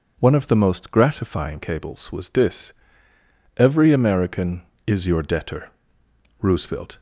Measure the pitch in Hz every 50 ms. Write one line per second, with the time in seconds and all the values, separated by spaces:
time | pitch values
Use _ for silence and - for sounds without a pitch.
0 | _ _ _ _ - 127 143 143 139 - 120 107 104 95 87 - - - - 110
1 | 117 151 - - 127 - - - 73 71 76 - - - 82 76 78 80 - -
2 | - - - 80 87 - _ 131 120 87 - - - - - _ _ _ _ _
3 | _ _ _ _ _ _ _ _ _ _ _ - 120 135 147 160 156 160 147 135
4 | 120 107 95 90 90 87 - 101 92 87 87 90 - _ _ _ _ - 104 95
5 | 87 90 85 80 78 - 85 80 - - - - - - _ _ _ _ _ _
6 | _ _ _ _ _ _ _ _ - 95 90 82 - - 80 - - - - _